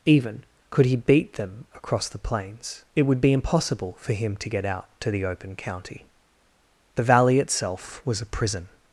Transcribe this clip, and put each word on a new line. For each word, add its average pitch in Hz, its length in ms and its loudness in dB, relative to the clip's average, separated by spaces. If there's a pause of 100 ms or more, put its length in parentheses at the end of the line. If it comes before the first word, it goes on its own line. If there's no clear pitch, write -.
Even 123 400 4 (240)
could 139 160 4
he 127 100 2
beat 139 380 2
them 107 420 -10
across - 340 -4
the - 80 -14
plains, - 760 -8
it 151 80 4
would 135 180 2
be 135 120 6
impossible 135 680 -2
for - 120 -4
him 104 240 -2
to - 120 -10
get 104 160 -4
out 95 240 -6 (120)
to 117 100 -4
the 101 140 -2
open 92 320 -8
county. - 520 -12 (880)
The - 80 -2
valley 123 360 6
itself - 640 -4
was 113 160 -2
a 113 60 -10
prison. 95 420 -4 (240)